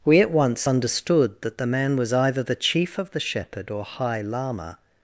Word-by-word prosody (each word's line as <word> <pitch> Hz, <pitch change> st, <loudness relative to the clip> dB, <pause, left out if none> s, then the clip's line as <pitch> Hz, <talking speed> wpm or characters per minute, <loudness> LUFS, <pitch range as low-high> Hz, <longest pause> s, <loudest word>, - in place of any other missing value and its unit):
We 155 Hz, +3 st, +8 dB
at 205 Hz, -, +5 dB
once 140 Hz, -5 st, +2 dB
understood 125 Hz, -, +2 dB
that 115 Hz, -1 st, -6 dB
the 130 Hz, -, -3 dB
man 135 Hz, +2 st, +1 dB
was 125 Hz, 0 st, -1 dB
either 130 Hz, +1 st, +2 dB
the 125 Hz, 0 st, -2 dB
chief 175 Hz, +2 st, +1 dB
of 195 Hz, -1 st, -5 dB
the 155 Hz, -, -4 dB
shepherd 100 Hz, -7 st, -5 dB
or 105 Hz, 0 st, -6 dB
high 115 Hz, -1 st, -4 dB
Lama. 110 Hz, -6 st, -6 dB
125 Hz, 205 wpm, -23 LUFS, 115-140 Hz, -, We